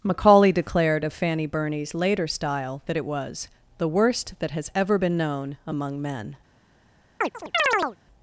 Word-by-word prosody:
Macaulay 200 Hz, 0 st, +7 dB
declared 165 Hz, -3 st, +1 dB
of 155 Hz, -, -3 dB
Fanny 160 Hz, -3 st, -2 dB
Burney's 150 Hz, -1 st, -4 dB
later 180 Hz, 0 st, 0 dB
style 140 Hz, -3 st, -4 dB
that 165 Hz, -, -4 dB
it 155 Hz, -, -2 dB
was 145 Hz, -2 st, -6 dB, 0.3 s
"the 165 Hz, -, 0 dB
worst 220 Hz, +5 st, +1 dB
that 160 Hz, -3 st, -4 dB
has 155 Hz, -1 st, -6 dB
ever 195 Hz, +1 st, +2 dB
been 180 Hz, -3 st, 0 dB
known 140 Hz, -3 st, -3 dB
among 145 Hz, -2 st, -5 dB
men." 125 Hz, -, -8 dB
155 Hz, 140 wpm, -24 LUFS, 145-180 Hz, 0.3 s, Macaulay